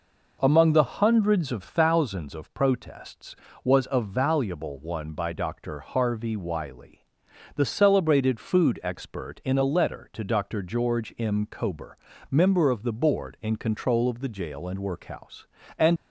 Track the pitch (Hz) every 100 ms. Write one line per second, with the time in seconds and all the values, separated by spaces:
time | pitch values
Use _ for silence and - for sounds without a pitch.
0 | _ _ _ _ 139 156 165 156 139 -
1 | 214 233 208 208 143 113 - - 160 170
2 | 127 95 71 80 - - 139 127 - -
3 | - - - - - - 123 135 127 131
4 | 104 104 143 160 110 80 78 69 80 82
5 | 78 80 85 85 85 - - 76 - 135
6 | 123 113 113 107 85 82 73 64 - _
7 | _ _ _ - - - 139 - 202 196
8 | 160 143 131 117 - 185 156 104 90 92
9 | - 85 67 - 131 135 139 165 147 62
10 | - - 98 110 95 107 90 117 120 120
11 | 113 - 110 104 107 - 113 76 60 -
12 | _ - - 135 190 180 147 113 117 113
13 | 151 95 67 - 107 110 117 107 - 117
14 | 123 120 131 98 80 71 90 95 98 85
15 | - 67 - - - _ - - 160 170
16 | _